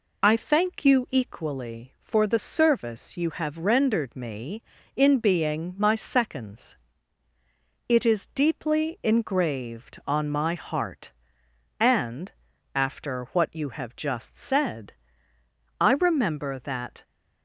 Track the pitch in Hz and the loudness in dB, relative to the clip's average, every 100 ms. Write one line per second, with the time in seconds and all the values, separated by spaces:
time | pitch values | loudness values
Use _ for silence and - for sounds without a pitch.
0 | _ _ 202 226 - 302 370 - 277 269 | _ _ 2 2 2 2 2 2 4 4
1 | 247 262 247 - 156 135 120 117 120 _ | 4 -2 -2 -4 -4 -4 -6 -8 -12 _
2 | _ 220 214 214 - - 320 262 120 117 | _ 2 2 0 -2 2 4 4 -2 -8
3 | - - 170 - 151 160 175 247 285 202 | -10 -4 -4 -2 -6 -2 0 2 2 0
4 | 135 131 120 104 127 220 _ _ _ - | -4 -6 -8 -6 -8 -10 _ _ _ 2
5 | 277 269 214 180 151 156 170 185 208 220 | 4 4 2 2 0 -2 -6 0 0 0
6 | - 254 226 135 104 104 - - _ _ | 0 -2 -2 -8 -10 -14 -20 -20 _ _
7 | _ _ _ _ _ _ _ _ - 233 | _ _ _ _ _ _ _ _ 0 2
8 | 233 214 - - 302 - 302 311 311 320 | 4 0 -2 0 0 0 0 0 0 -4
9 | 214 226 214 185 170 135 120 117 - - | 0 0 0 0 0 -2 -6 -10 -14 -14
10 | - 151 147 147 160 170 - 156 104 - | -2 -2 0 0 -2 -4 -4 -2 -2 -6
11 | - _ _ _ _ _ _ _ 240 226 | -18 _ _ _ _ _ _ _ 2 2
12 | 120 123 185 _ _ _ _ 135 135 - | -2 -6 -12 _ _ _ _ -2 -2 -4
13 | 147 127 123 180 160 160 147 - 120 - | -6 -6 -2 0 0 -2 -6 -6 -10 -4
14 | 147 120 - - - 269 285 113 104 _ | -4 -4 -8 -14 -2 0 0 -6 -12 _
15 | _ _ _ _ _ _ _ _ 196 277 | _ _ _ _ _ _ _ _ 2 4
16 | 349 311 196 151 143 135 - 127 123 - | 2 2 0 -2 -4 -6 -6 -6 -6 -12
17 | _ _ _ _ | _ _ _ _